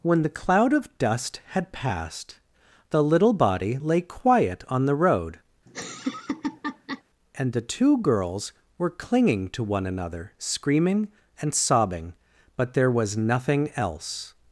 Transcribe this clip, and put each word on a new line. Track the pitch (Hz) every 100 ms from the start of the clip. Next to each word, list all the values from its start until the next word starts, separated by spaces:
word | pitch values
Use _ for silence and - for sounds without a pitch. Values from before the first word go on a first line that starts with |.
"When | 165 170
the | 151
cloud | - - 185 247
of | 294 - _
dust | 117 120 - - -
had | 190 185
passed, | - 127 90 80 - - - _ _ _ _ _
the | 156
little | 147 165 214
body | 196 113 92 95 131
lay | 156 170
quiet | 175 - 254 247 107 90 -
on | 131 135
the | 143
road, | 180 107 82 - _ _ - - - - - - - - 294 - 294 - - 269 _ _ _ -
and | 131
the | 120
two | 113 - 269 285
girls | 175 107 90 95 - _ _ _
were | 175
clinging | - - 240 233 104 92
to | -
one | 107 101 95
another, | 92 87 82 85 _
screaming | - - 143 147 175 208 214 _ _ -
and | 151
sobbing, | - - 123 104 87 82 - _ _ _ -
but | 127
there | 135 127
was | 117 104 107
nothing | 110 123 127 143 147 -
else. | 101 78 - - - _ _